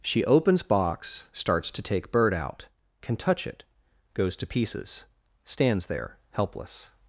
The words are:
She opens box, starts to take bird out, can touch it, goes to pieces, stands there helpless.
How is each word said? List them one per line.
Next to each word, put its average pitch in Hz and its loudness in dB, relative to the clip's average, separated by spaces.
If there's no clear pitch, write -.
She - 0
opens 160 6
box, - 0
starts - -2
to - -10
take - -2
bird 113 4
out, 78 -6
can 117 -2
touch - 0
it, - -12
goes 95 0
to - -6
pieces, - -4
stands 113 0
there 58 -8
helpless. - -6